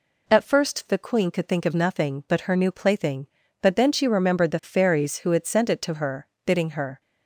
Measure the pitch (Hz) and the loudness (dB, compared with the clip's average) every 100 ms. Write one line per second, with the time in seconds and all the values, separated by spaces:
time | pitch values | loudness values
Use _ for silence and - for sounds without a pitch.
0 | _ _ _ 220 - 277 285 - - 196 | _ _ _ 2 4 2 2 -6 -4 -6
1 | - 233 180 - 165 180 165 165 175 - | -2 -2 0 -2 -2 -2 0 0 -2 -2
2 | 147 139 - 170 - 185 185 - 202 202 | -4 -4 -2 -2 0 0 0 0 -2 0
3 | 151 135 143 _ _ _ 196 185 269 285 | -4 -6 -12 _ _ _ 0 2 0 2
4 | 269 208 185 180 165 160 - 185 185 156 | 0 2 0 2 0 -2 -4 0 2 2
5 | 147 - 180 170 - 214 226 165 - 151 | -2 -4 -2 -2 0 0 0 -2 -4 -6
6 | 143 135 - _ - 180 160 151 135 135 | -6 -6 -14 _ -2 -2 -2 -4 -8 -8
7 | _ _ | _ _